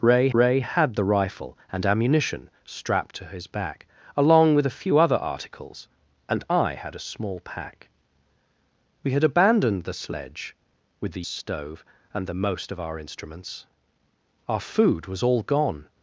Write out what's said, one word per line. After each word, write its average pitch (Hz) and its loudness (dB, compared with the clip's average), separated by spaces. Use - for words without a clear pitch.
Ray 123 6
ray 123 4
had 127 0
the 107 0
rifle 95 0
and 92 -2
ammunition 110 0
strapped - -4
to 95 -12
his 90 -12
back, 90 -8
along 160 6
with 143 4
a 131 0
few 170 0
other 151 4
articles; - -8
and 110 -2
I 127 2
had 76 -12
a 80 -10
small 98 -8
pack. - -14
We 135 0
had 143 2
abandoned 151 4
the 90 -8
sledge, - -12
with 98 -4
the 90 -8
stove 78 -8
and 95 -4
the 87 -6
most 95 -2
of 87 -8
our 80 -6
instruments. 80 -14
Our 110 0
food 127 0
was 92 -6
all 123 2
gone. 117 -2